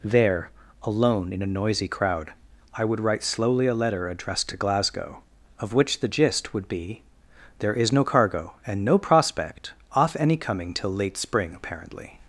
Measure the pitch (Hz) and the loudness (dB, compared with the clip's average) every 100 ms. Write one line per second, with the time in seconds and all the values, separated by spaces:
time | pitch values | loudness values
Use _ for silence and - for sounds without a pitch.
0 | 107 120 107 87 - - - _ - 107 | 4 4 4 2 -4 -18 -20 _ -4 2
1 | 120 107 90 95 98 98 107 101 95 - | 2 2 -2 -4 -4 -2 0 -2 -4 0
2 | 98 85 80 - - - _ - 110 110 | 0 0 -6 -16 -20 -20 _ -4 -2 0
3 | 110 107 - - 113 127 127 113 113 95 | 0 0 -4 -2 0 2 2 0 -2 -2
4 | 90 90 - 92 - 95 101 98 98 92 | -4 -6 -6 -6 -6 -4 0 0 0 -4
5 | 82 - _ _ _ - 107 117 139 - | -10 -14 _ _ _ -10 0 2 2 0
6 | 117 - 147 - - 107 98 92 85 113 | -2 2 2 2 -6 -6 -4 -8 -8 -12
7 | - _ _ - - - 104 117 113 135 | -16 _ _ -20 -20 -4 -2 2 2 4
8 | - 131 107 87 85 - - 101 101 196 | 4 4 4 0 -8 -14 -6 -2 2 2
9 | - 160 - - 78 - - - - 135 | 6 4 4 -4 -6 -8 -18 -20 -2 2
10 | 160 - 151 160 - 95 87 90 101 98 | 2 2 2 2 0 -4 -4 -4 -4 -2
11 | 98 - - 110 87 - - 82 - - | -2 -4 -2 -2 -2 -8 -10 -10 -12 -16
12 | - - | -16 -20